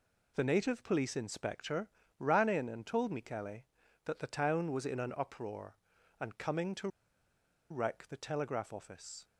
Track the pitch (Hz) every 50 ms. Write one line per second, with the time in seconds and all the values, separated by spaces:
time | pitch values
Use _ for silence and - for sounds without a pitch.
0 | _ _ _ _ _ _ _ - 131 131 151 202 - 262 247 - _ - 180 156
1 | 131 120 - 135 113 104 - - - 107 104 - - - 151 170 220 - _ _
2 | _ _ _ _ 135 139 156 196 220 220 202 156 123 120 113 117 110 - - 233
3 | 247 233 170 117 - - 123 110 104 101 104 113 131 _ _ _ _ _ _ _
4 | _ - - - - - - - 147 147 160 165 175 165 135 131 131 139 131 127
5 | 123 123 127 - 135 - - - 120 104 104 101 101 101 - _ _ _ _ _
6 | _ _ _ _ - 113 - - - 160 151 165 170 185 190 - - 196 - _
7 | _ _ _ _ _ _ _ _ _ _ _ _ _ _ 160 127 117 113 - _
8 | - _ 143 - - - 151 147 147 - 135 113 - - 113 101 - - 95 -
9 | - - - - - _ _